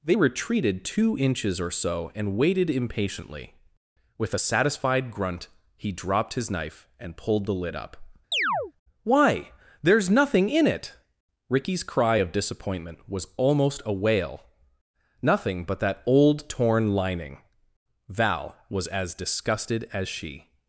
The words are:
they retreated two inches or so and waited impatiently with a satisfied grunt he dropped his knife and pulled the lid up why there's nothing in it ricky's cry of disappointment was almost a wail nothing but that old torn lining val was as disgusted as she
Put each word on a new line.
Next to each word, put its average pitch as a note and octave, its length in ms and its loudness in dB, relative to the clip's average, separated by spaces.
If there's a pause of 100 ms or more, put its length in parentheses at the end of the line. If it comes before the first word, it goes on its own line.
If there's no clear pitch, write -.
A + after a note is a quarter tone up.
they E3 140 2
retreated C#3+ 680 2
two A3 340 0
inches A#2+ 400 0
or F2 120 -4
so E2+ 440 -4
and G2+ 220 -4
waited F3 340 2
impatiently G#2 840 -6 (600)
with A2 160 -4
a G2 60 -2
satisfied C3 760 0
grunt F#2 380 -6 (260)
he G#2 160 -6
dropped F#2+ 440 -2
his A2 160 -4
knife D#2+ 360 -6 (120)
and E2+ 180 -14
pulled G#2+ 300 -2
the G#2 80 -2
lid F2 200 -4
up - 220 -12 (1040)
why A3+ 480 2 (320)
there's F#3 260 6
nothing A3 400 4
in D4 180 4
it - 280 -2 (540)
ricky's C#3 340 0
cry A2+ 340 2
of F#2+ 180 2
disappointment F#2 760 -6
was F#2+ 180 -6 (100)
almost C#3 500 2
a A2 60 -2
wail F#2+ 500 0 (800)
nothing A2+ 420 0
but F#2+ 140 -4
that G2 260 -2
old D3 420 6
torn A2+ 480 2
lining F2 460 -4 (680)
val F#2 480 -2 (140)
was G2 180 -2
as F#2 280 -6
disgusted - 800 -4
as F#2+ 140 -4
she - 460 -12 (160)